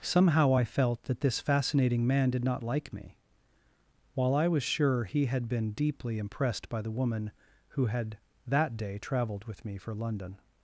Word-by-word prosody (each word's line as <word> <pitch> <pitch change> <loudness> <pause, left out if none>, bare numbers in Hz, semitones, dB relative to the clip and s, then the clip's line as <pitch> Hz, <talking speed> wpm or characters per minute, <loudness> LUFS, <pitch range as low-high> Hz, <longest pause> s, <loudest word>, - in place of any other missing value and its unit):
Somehow 160 -7 +5
I 125 -1 +5
felt 120 0 0
that 125 -3 -3
this 135 -4 +2
fascinating 130 -4 +2
man 135 0 +4
did 125 -1 -1
not 130 0 0
like 125 +4 -3
me, 100 -2 -12 1.0
while 130 +1 +2
I 155 +4 +4
was 155 -7 +1
sure 130 -5 +2
he 140 +8 0
had 125 -2 -2
been 110 -3 -1
deeply 125 -3 -2
impressed 105 +3 -3
by 115 -2 -3
the 110 - -5
woman 110 -3 -2 0.4
who 130 - 0
had 110 -2 -3 0.3
that 140 -2 +2
day 100 -2 -5
travelled 110 -4 -3
with 110 0 -11
me 100 -2 -6
for 110 +4 -8
London. 105 -4 -6
120 Hz, 180 wpm, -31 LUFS, 110-135 Hz, 1.0 s, Somehow